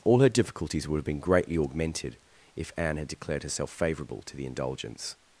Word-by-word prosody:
All 120 +3 +8
her 135 0 +10
difficulties 120 -9 +1
would 75 0 +1
have 75 - -4
been 75 -1 -2
greatly 90 +1 +4
augmented 80 +2 -1 0.4
if - - -7
Anne 80 -2 +1
had 75 -1 -5
declared - - -4
herself - - -2
favourable 80 -2 -2
to - - -12
the 70 -1 -6
Indulgence. 65 0 -5
80 Hz, 190 wpm, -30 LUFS, 70-85 Hz, 0.4 s, her